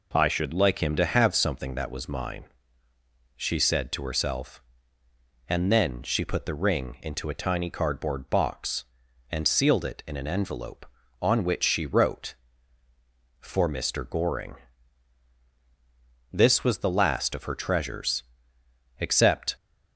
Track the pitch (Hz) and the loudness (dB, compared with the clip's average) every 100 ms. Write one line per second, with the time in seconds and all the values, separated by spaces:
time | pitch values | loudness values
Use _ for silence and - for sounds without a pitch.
0 | _ 80 78 - 73 85 98 - 78 76 | _ 2 2 2 -2 4 2 4 0 2
1 | 87 123 113 - 82 65 67 65 62 64 | 2 4 4 2 -2 -2 -6 -6 -6 -6
2 | - 69 57 52 - _ _ _ _ _ | -6 -6 -6 -8 -14 _ _ _ _ _
3 | _ _ _ _ - 80 - 76 65 - | _ _ _ _ -4 0 2 0 -2 -6
4 | 67 - 71 65 65 - _ _ _ _ | -4 -2 -2 -4 -8 -16 _ _ _ _
5 | _ _ _ _ - 87 90 113 82 60 | _ _ _ _ -2 0 4 4 2 -2
6 | 65 - 85 85 - 73 98 80 64 64 | -4 -4 -2 -2 -2 0 0 0 -4 -8
7 | 80 76 76 73 95 90 87 - 80 69 | -8 -6 -6 -4 -2 -2 -2 -2 -2 0
8 | 78 69 65 101 76 - - - - _ | -4 -4 0 2 2 -2 -8 -8 -10 _
9 | _ _ _ 80 78 - 143 110 71 - | _ _ _ -4 0 2 2 2 0 -8
10 | - 71 69 92 95 62 58 - - _ | -8 -6 -2 -2 -2 -4 -8 -12 -20 _
11 | _ _ 92 117 87 85 - - 76 104 | _ _ 2 2 2 0 0 -2 0 2
12 | 85 - - - _ _ _ _ _ _ | 2 0 -14 -16 _ _ _ _ _ _
13 | _ _ _ _ - 98 87 69 - 73 | _ _ _ _ -6 0 0 0 -4 -6
14 | 65 82 85 65 50 - - _ _ _ | -4 -2 0 -2 -6 -16 -20 _ _ _
15 | _ _ _ _ _ _ _ _ _ _ | _ _ _ _ _ _ _ _ _ _
16 | _ _ _ 90 120 - 127 - 98 92 | _ _ _ 4 6 6 2 0 0 2
17 | 90 62 - 69 - 67 - 87 73 53 | 2 2 -4 -6 -6 -6 0 0 0 -6
18 | - - - _ _ _ _ _ _ _ | -4 -6 -8 _ _ _ _ _ _ _
19 | 85 - 110 - - - _ _ _ | -2 4 4 4 -4 -10 _ _ _